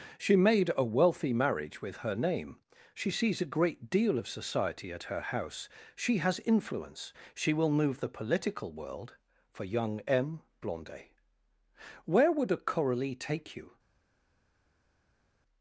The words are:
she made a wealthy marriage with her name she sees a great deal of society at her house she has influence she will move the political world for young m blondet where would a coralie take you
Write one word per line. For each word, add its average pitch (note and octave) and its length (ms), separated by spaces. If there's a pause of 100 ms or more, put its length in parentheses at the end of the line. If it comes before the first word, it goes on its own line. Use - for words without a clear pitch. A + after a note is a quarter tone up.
(180)
she - 180
made F#3+ 400
a C3+ 80
wealthy C3+ 500
marriage A#2 480
with G2 160
her G#2+ 180
name A#2 440 (340)
she - 180
sees A3 300
a F3 40
great D3+ 440
deal G3+ 280
of A2+ 120
society G2 680
at F2 100
her F2+ 180
house - 460 (280)
she A#3+ 220
has F3 240
influence A2 720 (220)
she - 180
will D#3 160
move D3 300
the B2+ 100
political A2+ 640
world D2+ 440 (360)
for - 120
young G#2+ 380
m C#3 400 (200)
blondet D#2+ 460 (1000)
where B3 260
would C#4 200
a E3+ 60
coralie C3 580
take - 400
you - 180 (1900)